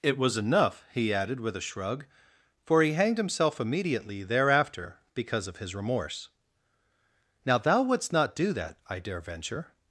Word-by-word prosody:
It 140 Hz, -3 st, +3 dB
was 130 Hz, -3 st, +2 dB
enough," 110 Hz, +3 st, +3 dB
he 115 Hz, -3 st, +1 dB
added 105 Hz, +7 st, -1 dB
with 115 Hz, -1 st, -4 dB
a -, -, -7 dB
shrug, -, -, -5 dB, 0.6 s
"for 160 Hz, 0 st, +6 dB
he 155 Hz, -1 st, +4 dB
hanged 205 Hz, +7 st, +3 dB
himself 165 Hz, -8 st, +1 dB
immediately 115 Hz, -, -2 dB
thereafter 130 Hz, -, +2 dB
because 115 Hz, -5 st, -3 dB
of 95 Hz, -, -12 dB
his 95 Hz, +1 st, -9 dB
remorse. 110 Hz, +4 st, -4 dB, 1.2 s
Now 125 Hz, -1 st, +5 dB
thou 180 Hz, -, +4 dB
wouldst 255 Hz, -7 st, 0 dB
not 155 Hz, -2 st, +3 dB
do 185 Hz, +6 st, +1 dB
that, -, -, -7 dB
I 90 Hz, -2 st, -6 dB
dare 95 Hz, -1 st, -8 dB
venture?" 80 Hz, -1 st, -8 dB
125 Hz, 165 wpm, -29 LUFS, 100-155 Hz, 1.2 s, for